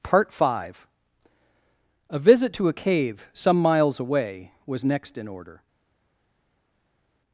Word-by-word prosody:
PART - - +2
five. - - -3 1.2
A - - -6
visit 240 - +5
to 190 - -1
a 160 - 0
cave 140 - -3
some 180 -2 +2
miles 155 -5 +2
away 105 -9 -4
Was 130 -3 -7
next 140 -1 -3
in 110 -2 -11
order. 90 -4 -17
140 Hz, 115 wpm, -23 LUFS, 110-165 Hz, 1.2 s, visit